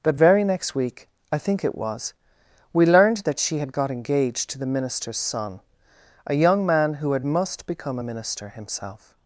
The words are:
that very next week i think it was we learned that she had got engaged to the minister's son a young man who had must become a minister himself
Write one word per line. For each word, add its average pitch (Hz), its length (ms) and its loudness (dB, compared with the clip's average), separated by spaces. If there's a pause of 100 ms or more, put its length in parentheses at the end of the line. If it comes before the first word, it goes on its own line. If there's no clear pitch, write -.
that 156 120 2
very 175 300 6
next 190 300 -2
week 127 340 -4 (240)
i 151 60 -2
think 196 260 -2
it - 120 -2
was 110 380 -8 (580)
we 170 140 6
learned 196 320 6
that 160 220 -4
she - 180 -4
had 135 140 -6
got 139 180 -2
engaged 127 600 -2
to 135 80 -10
the 135 80 -6
minister's 131 520 -4
son 104 420 -6 (680)
a 143 80 -2
young 175 300 4
man 156 300 2
who 143 200 -2
had 135 120 -2
must 170 400 -2
become 139 340 -6
a 120 60 -6
minister 113 460 -10
himself 101 680 -12 (100)